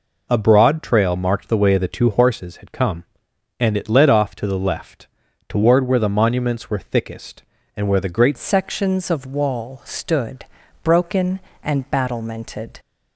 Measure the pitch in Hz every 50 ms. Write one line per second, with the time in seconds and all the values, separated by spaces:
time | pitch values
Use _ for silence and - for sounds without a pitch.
0 | _ _ _ _ _ _ 127 113 101 113 107 104 110 135 156 156 - - 123 110
1 | 95 90 90 92 90 92 98 - - - 113 101 101 98 98 92 90 90 - -
2 | 120 117 - - 123 127 117 - 90 87 - - - - - - 131 110 87 85
3 | - _ _ _ _ _ _ _ _ _ _ _ 123 113 104 104 - - 113 131
4 | 151 143 120 107 107 - - - - 101 98 92 95 95 80 - - - - _
5 | - _ _ _ _ _ _ _ _ _ - 104 107 120 123 135 131 123 131 120
6 | 107 101 101 104 110 117 120 127 123 120 120 117 - - 107 98 - _ - 120
7 | - - 80 - - - - - _ _ _ _ _ _ _ 104 104 101 98 95
8 | 90 92 90 113 120 139 139 - - - 208 190 - - - - 202 190 190 185
9 | 175 - 170 143 131 131 135 143 147 139 127 120 113 123 135 127 - - - -
10 | - - 170 143 117 117 131 127 - _ - _ _ _ _ _ _ 160 165 175
11 | 180 - - 190 185 180 185 190 - - _ _ - 151 147 139 131 _ - 135
12 | 127 123 123 117 113 113 113 113 113 - - - 113 117 - - _ _ _ _
13 | _ _ _